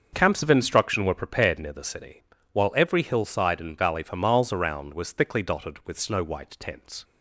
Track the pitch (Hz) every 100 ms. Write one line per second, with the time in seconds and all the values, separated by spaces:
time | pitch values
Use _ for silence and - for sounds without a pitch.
0 | _ - 190 202 151 135 117 117 - 110
1 | 95 - 95 - 104 80 76 71 - -
2 | - - _ _ _ 104 101 135 170 175
3 | - 120 104 - 90 85 82 78 90 80
4 | 78 92 101 120 123 92 82 73 71 76
5 | 87 - 147 117 92 78 - 73 - 85
6 | - 101 82 76 71 - - 64 - -
7 | - _